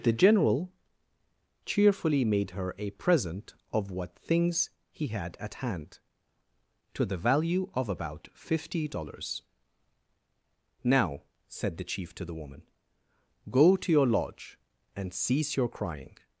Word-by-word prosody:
The 115 - +4
general 185 - +5 0.9
cheerfully 190 -10 +4
made 100 -3 +1
her 90 0 -4
a 105 0 -4
present 100 - 0 0.2
of 100 -3 -1
what 90 -1 -6
things 170 0 +1 0.2
he 150 - -4
had 100 -7 -6
at 105 - -8
hand, 95 - -6 1.0
to - - +1
the 95 -1 -3
value 165 - +2
of 130 -2 0
about 85 -5 -6
fifty 160 0 -3
dollars." 80 - -6 1.4
Now," 125 - +3 0.3
said 80 - -4
the 90 - -5
chief 90 -1 -6
to 90 - -7
the 85 - -8
woman," 75 -4 -11 0.9
go 155 +9 +8
to 185 -2 -2
your 145 -4 +6
lodge 115 - -2 0.4
and 95 -2 -6
cease 140 +8 +1
your 125 -3 +1
crying." 75 -10 -8
110 Hz, 130 wpm, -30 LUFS, -, 1.4 s, go